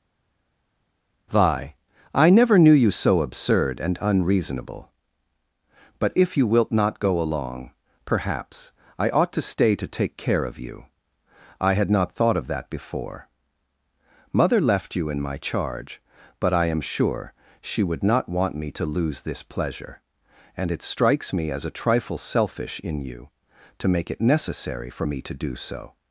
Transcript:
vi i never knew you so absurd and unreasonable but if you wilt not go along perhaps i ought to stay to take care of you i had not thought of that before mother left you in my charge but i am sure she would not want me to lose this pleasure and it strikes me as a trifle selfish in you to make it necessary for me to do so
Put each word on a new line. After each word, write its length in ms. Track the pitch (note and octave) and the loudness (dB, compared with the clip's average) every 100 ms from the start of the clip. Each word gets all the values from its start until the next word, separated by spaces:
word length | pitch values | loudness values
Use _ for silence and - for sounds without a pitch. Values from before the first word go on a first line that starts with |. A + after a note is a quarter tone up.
| _ _ _ _ _ _ _ _ _ _ _ _ _ | _ _ _ _ _ _ _ _ _ _ _ _ _
vi 440 | G#2+ F2 C2+ C#2 - _ _ _ | 2 4 2 -8 -16 _ _ _
i 160 | - D#3+ | 4 8
never 260 | G3+ A#3+ G3 | 8 8 8
knew 160 | D#3 | 8
you 160 | D3+ A#2 | 8 4
so 320 | - B2 F2+ | 2 2 2
absurd 580 | C#2 - - G#2+ C#2 B1 | 0 -4 0 2 0 -2
and 200 | E2 F2+ | -4 -2
unreasonable 880 | G2+ G2 F2 G2 D#2+ B1+ A#1 G#1 G#1 _ _ _ _ _ _ _ _ _ - _ | 0 2 2 0 0 -8 -8 -14 -16 _ _ _ _ _ _ _ _ _ -20 _
but 120 | G#2 | 0
if 220 | - F#3 - | 2 2 2
you 100 | A2+ | 4
wilt 240 | A#2 A#2 | 4 2
not 280 | A2 G#2 - | 0 0 0
go 220 | G2 F2 | -2 0
along 480 | D#2+ D2+ C2 B1+ B1+ _ _ _ - | 0 -2 -4 -8 -12 _ _ _ -4
perhaps 640 | G#2 G2+ C2+ - - - _ _ - | -2 -2 -6 -6 -16 -16 _ _ -4
i 140 | G#2 | -2
ought 200 | - F3 | 0 0
to 100 | - | -4
stay 320 | - - A#2 | -6 0 2
to 120 | G#2 F#2 | 2 -4
take 300 | - G#2+ - | -2 -4 -4
care 260 | - F2+ | -2 -2
of 140 | C2 A#1 | -2 -8
you 300 | A#1+ G#1+ A1+ _ _ _ _ _ - _ | -12 -14 -20 _ _ _ _ _ -20 _
i 140 | F#2+ | 0
had 160 | F#2+ F#2 | 0 2
not 220 | G#2 F2+ | 2 2
thought 220 | - A#2 | 0 0
of 120 | F2+ C2+ | 0 -2
that 240 | C#2 - | -8 -6
before 580 | D2+ - C#2+ G#1+ G1+ - _ _ _ _ _ _ _ _ _ _ | -12 -8 -8 -8 -12 -18 _ _ _ _ _ _ _ _ _ _
mother 260 | G#2+ F3 A3+ | 2 4 4
left 360 | C#3 G2 - | 4 2 0
you 160 | F#2 D#2 | -4 -2
in 100 | C#2+ | -2
my 160 | C#2+ C#2 | -4 -6
charge 640 | - G#2 D2 A#1+ B1+ - _ _ - _ | -6 -4 -4 -6 -12 -18 _ _ -20 _
but 140 | F#2 | 0
i 120 | F2 | 2
am 160 | E2+ D#2+ | 2 0
sure 520 | - - A2 A#1 G1+ _ _ _ | -4 0 0 0 -8 _ _ _
she 220 | - - | -8 -2
would 200 | F#2 E2 | 0 2
not 260 | G2 B2 - | 2 2 0
want 260 | F2 F#2 | -2 -2
me 160 | D2+ D2+ | -2 -8
to 160 | - E2 | -4 -4
lose 340 | D#2 E2 C#2+ | -2 -2 -4
this 220 | - D2 | -8 -8
pleasure 580 | - - D2 - - - _ _ _ _ _ - | -8 -6 -6 -6 -14 -16 _ _ _ _ _ -6
and 140 | F2+ | -4
it 100 | E2 | -4
strikes 500 | - - A#2 D3 - | -6 0 2 2 -2
me 200 | F2+ D#2+ | -2 -2
as 140 | C#2+ | -4
a 60 | D#2 | -6
trifle 460 | - A#2+ A#2 - E2 | -4 0 0 0 -8
selfish 640 | - A#2+ G#2+ - C2 - | -2 0 0 -4 -10 -8
in 220 | - D2+ | -6 -6
you 280 | C2+ A#1+ A#1+ _ _ _ - _ | -6 -12 -18 _ _ _ -20 _
to 100 | F#2+ | 0
make 220 | F2 E2+ | 0 -2
it 120 | - | 0
necessary 680 | A#2 D#3 - D#2 - B1 A#1+ | 2 2 0 -6 -6 -8 -10
for 160 | - | -6
me 180 | D2 C#2 | -4 -4
to 120 | - | -8
do 220 | C#2 D2 A#1+ | -6 -6 -6
so 400 | - B1 G#1 _ _ | -8 -10 -14 _ _